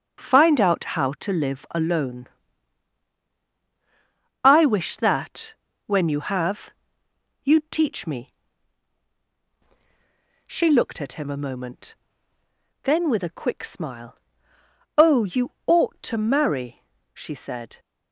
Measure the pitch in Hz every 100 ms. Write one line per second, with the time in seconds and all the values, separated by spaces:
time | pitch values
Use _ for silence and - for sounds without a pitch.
0 | _ - - 262 330 277 185 - - -
1 | 135 143 - 185 139 135 - 165 160 170
2 | 131 123 123 _ _ _ _ _ _ _
3 | _ _ _ _ _ _ _ _ _ _
4 | _ _ _ _ 269 302 302 208 - -
5 | 214 143 156 - - - _ _ - 196
6 | 170 147 - 196 170 208 - _ _ _
7 | _ _ _ _ - 311 _ - 311 -
8 | - 127 120 _ _ _ _ _ _ _
9 | _ _ _ _ _ _ _ _ _ _
10 | _ _ _ _ _ - 330 285 - -
11 | 196 - 143 143 143 127 123 123 - -
12 | _ _ _ _ _ _ _ _ - 320
13 | 339 214 175 - 254 - - - 151 120
14 | 120 _ _ _ _ _ _ _ _ -
15 | 330 269 196 247 247 _ - 339 285 _
16 | - 220 214 285 277 139 123 _ _ _
17 | _ - - 143 - 123 117 - _ _
18 | _